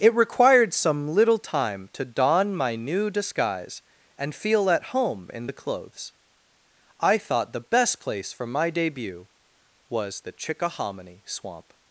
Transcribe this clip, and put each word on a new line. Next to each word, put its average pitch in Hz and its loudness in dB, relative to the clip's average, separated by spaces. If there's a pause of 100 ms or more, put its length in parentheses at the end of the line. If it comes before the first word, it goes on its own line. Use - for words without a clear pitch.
It 220 6
required 240 6
some 147 0
little 220 4
time 104 -4
to 131 -6
don 156 2
my 127 -2
new 170 -4
disguise, 117 -4 (340)
and 143 -6
feel 214 2
at 165 2
home 147 -2
in 117 -8
the 113 -8
clothes. - -10 (880)
I 202 2
thought 120 -2
the 123 -8
best 233 0
place 104 -6
for 120 -8
my 151 -2
debut 135 -4 (640)
was 107 -4
the - -12
"Chickahominy 101 -8
swamp." - -12 (180)